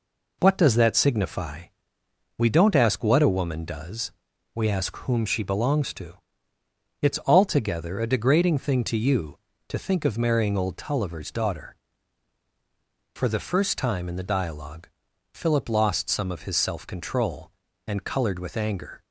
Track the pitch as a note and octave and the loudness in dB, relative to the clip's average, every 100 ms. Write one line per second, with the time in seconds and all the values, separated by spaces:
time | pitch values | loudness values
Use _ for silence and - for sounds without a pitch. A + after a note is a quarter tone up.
0 | _ _ _ _ F#3 - - A2 A2+ - | _ _ _ _ 4 6 4 6 4 4
1 | C#3+ A#2 F#2+ - F2 C#2+ - _ _ _ | 0 0 -2 -4 -8 -10 -14 _ _ _
2 | _ _ _ - A#2 C#3 G#3 D#3 A#2 - | _ _ _ 0 2 6 4 6 4 2
3 | G#2+ C3 C#3 F#2 E2+ D#2+ D#2 D2+ D#2+ A2+ | 2 4 4 2 -2 -4 -6 -8 -8 -10
4 | - _ _ _ _ A#2 A2 G2 - - | -10 _ _ _ _ -2 0 0 -4 -8
5 | - A#2+ A2 - G2 G2+ B2 D3+ C#3 - | -2 -2 0 -4 -2 0 2 0 -2 -6
6 | E2+ - _ _ _ _ _ _ _ _ | -12 -14 _ _ _ _ _ _ _ _
7 | C#3+ - - D#3+ G3+ D3 G#2 E2+ E2 G2 | -2 0 4 4 6 0 0 -4 -4 -4
8 | A#2 A#2+ A#2 D#3 F3 D3+ - C3 A2+ A2 | -2 0 2 2 2 0 0 0 0 0
9 | A#2+ B2 D#2 - _ _ _ G2+ - F#3 | 2 0 -2 -12 _ _ _ -8 -2 0
10 | D3 G#2 A#2 A#2 G#2+ G2+ F#2 E2 - C#3+ | 0 0 0 2 2 0 -2 -4 -4 -2
11 | F#2 E2 - - A2 D#2 - _ _ _ | -2 -6 -8 -4 -2 -4 -10 _ _ _
12 | _ _ _ _ _ _ _ _ _ _ | _ _ _ _ _ _ _ _ _ _
13 | _ - B2 G#2 - G3 G3 - B2+ F#2 | _ -4 0 0 0 -2 0 -2 -2 -2
14 | F2+ F2+ F2+ G2 F2 D2+ C#2+ D#2 - _ | -4 -6 -2 -2 -2 -6 -12 -14 -18 _
15 | _ _ _ - E3 D3 - A2 G#2+ F2 | _ _ _ -4 0 0 2 2 2 0
16 | - - F#2 F2 - F2+ - E2+ - F2 | -4 -4 -2 -4 -4 -2 -2 -6 -8 -10
17 | - C3 G#2 C#2+ - _ _ _ - G2+ | -4 0 0 -2 -14 _ _ _ -6 -4
18 | - C#3 A#2 F2+ F2+ A2+ G#2+ G2 - - | -2 0 0 0 -4 -2 -2 -2 -6 -16
19 | _ | _